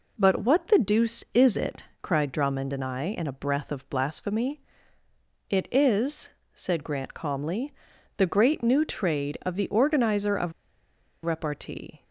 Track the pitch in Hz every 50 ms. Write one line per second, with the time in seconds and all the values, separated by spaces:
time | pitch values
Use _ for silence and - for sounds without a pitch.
0 | _ _ _ - 196 190 190 - 190 226 302 359 - - 427 330 202 - 208 220
1 | 233 220 - - - _ _ 240 262 247 190 - 151 - - - - - _ _
2 | - - 175 151 147 135 - 151 143 139 135 135 135 135 139 135 135 131 127 127
3 | 139 185 - - 160 151 131 _ - 143 143 143 143 - 147 131 - _ - 127
4 | 131 147 - - _ 202 208 220 240 269 302 - _ _ _ _ _ _ _ _
5 | _ _ _ _ _ _ _ _ _ _ 202 190 185 - - 277 294 269 208 196
6 | 240 285 - - - - _ _ _ _ _ - - - 175 156 147 - 147 135
7 | 135 - - - - 151 139 139 143 156 180 220 269 294 - _ _ _ _ _
8 | _ _ _ - 185 175 - 196 220 277 - - - 233 254 294 311 302 - -
9 | - 175 156 143 143 143 143 - - - 170 185 202 - - 214 269 302 311 269
10 | 240 220 208 208 196 208 202 - - 170 160 _ _ _ _ _ _ _ _ _
11 | _ _ _ _ - 165 160 160 - 151 147 _ - - - - - - - _
12 | _ _